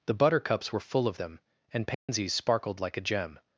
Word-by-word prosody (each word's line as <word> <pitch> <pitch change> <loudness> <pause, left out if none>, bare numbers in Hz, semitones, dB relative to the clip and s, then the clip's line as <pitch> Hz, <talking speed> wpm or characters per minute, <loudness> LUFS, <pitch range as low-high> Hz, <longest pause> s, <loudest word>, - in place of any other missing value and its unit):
The 115 - +3
buttercups 140 -4 +4
were 110 - +1
full 125 +3 +1
of 100 -6 -3
them, 80 -1 -8 0.3
And 115 -2 -2
pansies 105 -9 -2
sparkled 105 -4 +1
like 95 -1 -4
a - - -2
gem. 95 -7 -2
105 Hz, 200 wpm, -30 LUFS, 95-120 Hz, 0.3 s, buttercups